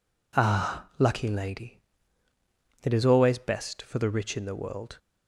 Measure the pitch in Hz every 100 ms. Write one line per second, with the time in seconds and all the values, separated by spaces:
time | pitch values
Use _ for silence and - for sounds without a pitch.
0 | _ _ _ - 110 101 90 - - -
1 | 127 - 117 104 98 98 117 _ _ _
2 | _ _ _ _ _ _ _ _ 131 117
3 | 127 127 127 120 - 104 - - - 123
4 | 113 107 104 - 101 98 95 98 117 -
5 | _ _